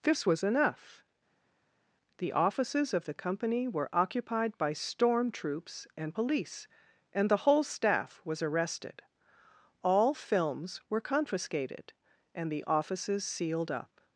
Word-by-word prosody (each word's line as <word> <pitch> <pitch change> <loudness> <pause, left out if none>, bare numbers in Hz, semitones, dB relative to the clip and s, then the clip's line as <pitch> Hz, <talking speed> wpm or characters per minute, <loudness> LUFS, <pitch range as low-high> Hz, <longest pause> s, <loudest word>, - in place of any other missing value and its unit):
This 310 -8 +3
was 170 0 +3
enough: 275 +9 +1 1.2
the - - -3
offices 275 -1 +2
of 175 -2 +1
the 150 - -6
company 230 +7 -1
were 145 - -2
occupied 225 +4 0
by 150 -2 +1
storm 240 +8 +2
troops 155 -4 -7
and 155 +1 -7
police 295 - -2 0.5
and 200 +1 +2
the 205 -1 +3
whole 285 +1 +7
staff 220 -7 0
was 160 -1 -4
arrested. 165 +1 -2 0.8
All 205 +9 +5
films 175 - -1
were 220 +1 -1
confiscated, 190 - -2 0.4
and 165 -1 -4
the 150 -1 -4
offices 185 +6 0
sealed 165 -2 -2
up. - - -6
200 Hz, 125 wpm, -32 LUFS, 165-240 Hz, 1.2 s, whole